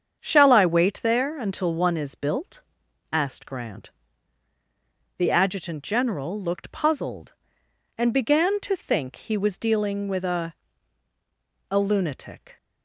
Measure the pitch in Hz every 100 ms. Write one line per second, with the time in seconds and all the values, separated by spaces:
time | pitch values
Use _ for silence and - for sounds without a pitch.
0 | _ _ - 302 285 233 180 170 180 -
1 | 226 240 277 320 208 - 180 165 175 165
2 | 143 - 143 208 370 - _ _ _ _
3 | _ 160 139 - - 127 117 98 - _
4 | _ _ _ _ _ _ _ _ _ _
5 | _ _ 175 147 190 190 - 156 - 220
6 | 262 165 143 208 175 175 - - 302 302
7 | 143 95 82 _ _ _ _ _ _ -
8 | 240 247 233 294 359 403 - 381 - 180
9 | 131 - - 214 202 - 226 214 202 202
10 | 202 190 180 175 165 - _ _ _ _
11 | _ _ _ _ _ _ _ 202 202 202
12 | 170 - - 95 - - _ _